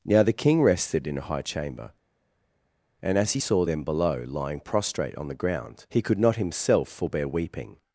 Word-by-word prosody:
Now 110 +1 +6
the 115 +2 +3
king 150 +6 +4
rested 90 - +3
in 70 -2 -4
a 70 - -12
high - - -4
chamber, 70 -4 -7 1.1
and 95 +1 +1
as 105 +1 +3
he 135 - +1
saw 90 -9 +2
them 80 -4 -2
below 80 -5 0
lying 70 +1 -5
prostrate - - -2
on 75 -1 -8
the 65 - -9
ground, 90 -1 -4
he 120 - +2
could 110 -3 0
not 115 0 +5
himself 95 -8 +1
forbear 70 -1 -3
weeping. 85 +2 -6
85 Hz, 190 wpm, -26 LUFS, 75-105 Hz, 1.1 s, Now